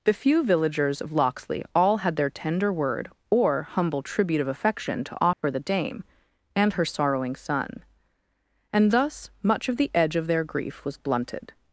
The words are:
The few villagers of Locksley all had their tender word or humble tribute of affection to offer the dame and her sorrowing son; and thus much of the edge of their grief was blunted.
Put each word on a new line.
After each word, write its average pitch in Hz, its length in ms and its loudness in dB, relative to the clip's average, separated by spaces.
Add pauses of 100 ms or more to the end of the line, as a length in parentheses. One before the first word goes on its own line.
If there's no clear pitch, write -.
The 214 100 4
few 302 300 2
villagers 156 560 2
of - 120 -8
Locksley 147 520 0 (120)
all 196 240 4
had 180 160 -2
their 147 140 0
tender 185 420 -2
word 147 380 -4 (200)
or 165 340 2
humble 156 380 -2
tribute 165 400 0
of 131 60 0
affection - 580 -2
to - 160 -12
offer 170 300 2
the 131 80 -4
dame - 460 -4 (500)
and 208 180 4
her 170 120 0
sorrowing 135 500 0
son; - 480 -4 (880)
and 214 200 4
thus 269 400 0 (120)
much 208 240 0
of 247 100 -2
the 285 160 0
edge 160 220 2
of 160 120 0
their 165 180 0
grief - 400 -6
was 143 120 -6
blunted. - 560 -4 (200)